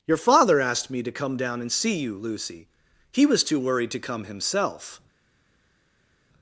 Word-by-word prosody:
'Your 160 - +3
father 245 - +6
asked 125 -1 -1
me 125 -2 -5
to 120 - -6
come 135 0 -5
down 120 -1 -4
and 120 0 -8
see 220 - +1
you, 115 -8 -6
Lucy. 105 -6 -8 0.4
He 280 - +5
was 230 - +4
too 150 - 0
worried 130 -2 -1
to 130 - -5
come 115 -5 -8
himself.' 100 -3 -4
125 Hz, 170 wpm, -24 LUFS, 120-150 Hz, 0.4 s, father